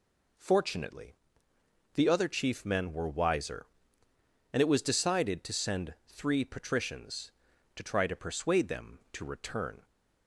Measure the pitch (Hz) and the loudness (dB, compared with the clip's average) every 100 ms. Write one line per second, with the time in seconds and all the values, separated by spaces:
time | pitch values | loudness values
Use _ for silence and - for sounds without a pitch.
0 | _ _ _ _ - 190 - 87 71 50 | _ _ _ _ 4 4 4 -6 -6 -10
1 | 55 _ _ _ _ _ _ _ _ - | -16 _ _ _ _ _ _ _ _ 2
2 | 151 180 180 - 135 120 101 95 90 80 | 4 6 2 0 -2 -2 0 0 0 -2
3 | 82 73 82 78 71 65 - _ _ _ | -2 2 4 2 -2 -10 -12 _ _ _
4 | _ _ _ _ _ 123 151 139 - - | _ _ _ _ _ 2 4 4 2 0
5 | 175 185 135 87 - - - 95 85 - | 2 2 0 -2 -4 -4 -2 -2 -2 -10
6 | _ - 143 143 127 - - 127 - - | _ -6 0 0 -2 -8 -2 -2 -2 -10
7 | - - - _ _ _ _ - - 104 | -12 -12 -12 _ _ _ _ -14 -2 0
8 | 92 92 85 - - 185 127 - - - | 2 -2 -6 -4 2 2 2 -6 -8 -20
9 | _ - 71 69 - 113 73 52 _ _ | _ -12 -10 -8 -6 -6 -6 -8 _ _
10 | _ _ | _ _